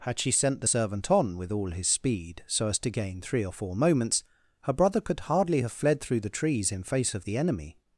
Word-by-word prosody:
Had 125 -1 -5
she 130 - +1
sent 135 0 +3
the 110 - +3
servant 110 -3 +1
on 130 - +3
with 90 +3 -7
all 100 -3 -3
his 90 +1 -3
speed, 90 - 0
so 110 - +1
as 105 -3 +2
to 125 - -3
gain 95 -5 -6
three 110 +3 -2
or 90 - -8
four 95 -2 -7
moments, 135 -6 +3 0.4
her 140 - 0
brother 190 - +4
could 180 -4 -4
hardly 170 -2 +2
have 120 -2 -3
fled 145 +4 +1
through 125 -3 -1
the 105 -1 -6
trees 130 -12 0
in 95 -2 -7
face 125 +2 0
of 95 - -8
the 105 +3 -4
enemy. 85 - -2
115 Hz, 240 wpm, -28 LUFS, 95-140 Hz, 0.4 s, brother